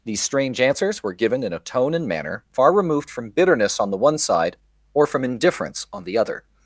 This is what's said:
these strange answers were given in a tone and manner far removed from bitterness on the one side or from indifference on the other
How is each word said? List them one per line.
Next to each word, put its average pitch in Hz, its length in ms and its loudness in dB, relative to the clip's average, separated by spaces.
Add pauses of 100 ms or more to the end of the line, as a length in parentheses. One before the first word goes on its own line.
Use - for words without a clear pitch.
these 107 180 -6
strange 135 380 -2
answers 139 440 0
were 98 100 -4
given 113 300 0
in 98 100 -4
a 82 60 -8
tone 131 340 -2
and 165 140 -4
manner 82 440 -6
far 139 220 4
removed 165 360 0
from 117 200 -10
bitterness 127 500 2
on 104 120 0
the 95 60 -2
one 147 200 4
side 87 400 0 (360)
or 147 120 4
from 135 180 -4
indifference 127 680 -2
on 98 100 -12
the 92 140 -4
other - 260 -2 (220)